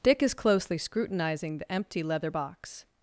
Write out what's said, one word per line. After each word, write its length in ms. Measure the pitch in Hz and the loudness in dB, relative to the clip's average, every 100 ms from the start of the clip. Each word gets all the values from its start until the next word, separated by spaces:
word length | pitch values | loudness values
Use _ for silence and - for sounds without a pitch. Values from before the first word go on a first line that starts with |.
Dick 200 | 247 269 | 6 6
is 100 | 262 | 4
closely 460 | - 220 196 - 165 | 2 4 4 2 -6
scrutinizing 800 | - 220 - 185 160 156 160 156 | -4 -4 -2 -2 -2 -4 -6 -8
the 120 | - | -4
empty 300 | 185 180 180 | -6 -4 -4
leather 300 | 156 160 160 | -2 -2 -2
box. 560 | 165 139 170 - - _ _ | -4 -6 -10 -16 -18 _ _